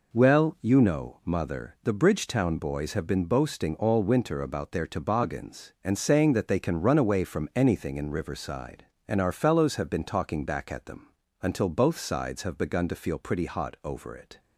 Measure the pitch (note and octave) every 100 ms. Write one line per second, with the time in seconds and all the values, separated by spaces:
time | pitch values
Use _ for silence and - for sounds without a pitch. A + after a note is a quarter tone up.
0 | _ A2+ B2+ D3 D#3 - A2 C3+ G#2+ D2
1 | A#1+ - - E2+ C#2+ C2+ A#1 _ - G2+
2 | F3 G3+ - A2+ F2 D#2+ D2 C#2+ D2+ G#2+
3 | E2+ F#2+ E2+ A#2+ D3+ - E2 D#2 A2 A2+
4 | F#2+ B2+ G#2+ D2 C2+ C#2+ D2 F2 D#2+ F2
5 | C#2 A2 A#2+ C2 A#1 - - _ F#2 G2
6 | - D3+ D#3 A2+ - G2 - E2+ G2 D#3
7 | A2 G2 E2+ E2+ D2+ B2 C3 F#2 - C#2
8 | D2 D2+ D2+ C#2+ - C2+ A#1+ - _ _
9 | - G#2 F#2 - D3+ E3 D#3 - D#2 E2
10 | D#2+ G2 - D#2 C2 C#2+ - C2 - -
11 | - _ _ _ F#2 - G2 D#2+ C3+ E3
12 | - C#2 C2 C2 F#2+ - E2+ F#2 F2 -
13 | - D#2 - F#2 D#2 F#2 C2+ - D#2 C2
14 | A#1+ A#1+ - - _